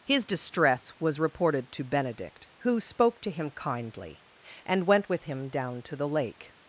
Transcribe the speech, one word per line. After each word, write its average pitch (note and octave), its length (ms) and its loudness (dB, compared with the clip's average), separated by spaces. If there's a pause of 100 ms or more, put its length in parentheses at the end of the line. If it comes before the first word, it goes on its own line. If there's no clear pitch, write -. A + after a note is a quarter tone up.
His C#4 220 2
distress D3+ 720 2
was D#3 220 0
reported D3+ 520 0
to C#3+ 120 -6
Benedict, B2+ 640 -4 (100)
who A#3+ 200 2
spoke - 420 2
to G#3 80 -4
him D3+ 200 -4
kindly A2+ 760 -8 (400)
and F#3 220 0
went G3+ 240 4
with F3 140 0
him C3+ 260 -6
down B2+ 320 -4
to - 140 -10
the C#3+ 120 -2
lake. C#3+ 460 -4 (140)